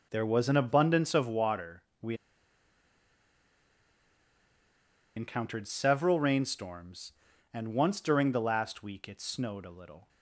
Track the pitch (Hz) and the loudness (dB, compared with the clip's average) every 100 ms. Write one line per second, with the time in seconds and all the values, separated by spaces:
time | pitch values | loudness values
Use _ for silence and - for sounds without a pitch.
0 | _ 110 110 117 123 143 123 143 156 165 | _ -2 2 2 4 2 6 4 6 4
1 | 160 160 120 110 110 104 85 85 _ _ | 4 2 2 0 0 -2 -6 -14 _ _
2 | 113 113 _ _ _ _ _ _ _ _ | -6 -6 _ _ _ _ _ _ _ _
3 | _ _ _ _ _ _ _ _ _ _ | _ _ _ _ _ _ _ _ _ _
4 | _ _ _ _ _ _ _ _ _ _ | _ _ _ _ _ _ _ _ _ _
5 | _ 110 113 123 113 113 101 - 139 139 | _ -10 -6 -4 -4 -6 -8 0 2 4
6 | 175 170 143 135 135 - 95 87 87 92 | 4 4 4 2 0 -6 -8 -10 -14 -16
7 | - _ _ _ _ 117 113 113 165 202 | -18 _ _ _ _ -10 -4 0 0 0
8 | - 143 143 123 113 110 110 - 104 98 | 0 2 4 2 0 0 -2 -8 -12 -12
9 | - 98 - - 120 101 90 87 87 78 | -14 -12 -10 -6 -6 -6 -12 -16 -18 -20
10 | 104 _ | -20 _